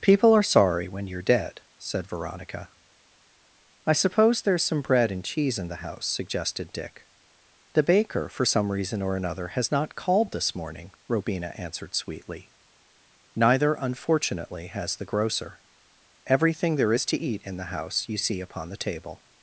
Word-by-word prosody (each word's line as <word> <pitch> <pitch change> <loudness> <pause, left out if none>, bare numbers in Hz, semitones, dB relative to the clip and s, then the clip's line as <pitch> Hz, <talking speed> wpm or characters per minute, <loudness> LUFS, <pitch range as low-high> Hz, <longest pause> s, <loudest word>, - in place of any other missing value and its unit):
"People 205 +3 +8
are 215 -1 +7
sorry 85 - +4
when 95 +2 -8
you're 90 -1 -8
dead," 120 +3 +1 0.2
said - - -5
Veronica. - - -9 1.2
"I 155 - +5
suppose 215 +8 +4
there's 185 -4 +2
some 155 -2 +1
bread 125 -5 +3
and 95 -1 -6
cheese 135 - -1
in 90 -2 -6
the 85 -1 -9
house," - - -7
suggested - - -3
Dick. - - -10 0.7
"The 155 - +6
baker, 190 +8 +2
for 130 - -1
some 105 -4 +3
reason 100 +1 -3
or 95 0 -1
another, 90 -1 -4
has 120 +6 -1
not 150 +1 -1
called 200 +4 +2
this - - 0
morning," 85 +2 -10
Robina 100 -6 -2
answered - - -9
sweetly. - - -6 0.9
"Neither 130 +7 +5
unfortunately 125 - -2
has - - -4
the - - -8
grocer. 105 +1 -2 0.7
Everything 160 +4 +3
there 115 -5 +3
is 120 - +2
to - - +1
eat 105 -4 -4
in 95 -2 -9
the 90 0 -8
house - - -2
you 110 - -5
see 105 -1 0
upon 90 -3 -9
the 100 - -7
table." - - -8
110 Hz, 165 wpm, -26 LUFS, 95-155 Hz, 1.2 s, People